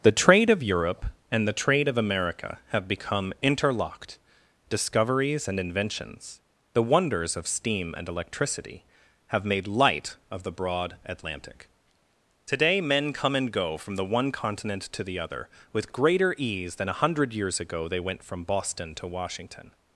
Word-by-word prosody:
The - - +8
trade 205 +6 +10
of 215 - +6
Europe 90 -6 0 0.2
and 110 -2 +2
the 105 - +1
trade 140 +6 +4
of 140 - +2
America 95 -6 -1
have 90 - -1
become 100 -1 -2
interlocked, 135 -4 +1 0.5
discoveries 135 +6 +1
and 95 0 -2
inventions, 100 +3 -5 0.3
the 115 - +5
wonders 120 - +2
of - - -7
steam 95 -7 -1
and 85 +4 -9
electricity, 85 -1 -4 0.4
have 100 - -1
made 100 -1 0
light 130 +7 +3
of 95 - -8
the 95 - -7
broad 90 0 -4
Atlantic. - - -10 0.8
Today 175 +6 +5
men 145 -2 +2
come 135 0 0
and 130 -3 +1
go 80 -6 -1
from 100 +5 -9
the 95 0 -2
one 120 +7 +1
continent 105 -4 -4
to 110 - -4
the 90 -2 -6
other 80 -2 -7 0.2
with 110 -1 -3
greater 180 +7 +4
ease 95 -10 -4
than 100 -1 -3
a 95 - -4
hundred 150 -4 +2
years 100 -4 -1
ago 85 -1 -6
they 90 +2 -2
went 95 +1 -5
from 90 -3 -9
Boston 95 -3 -3
to - - -9
Washington. 90 0 -9
100 Hz, 160 wpm, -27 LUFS, 90-135 Hz, 0.8 s, trade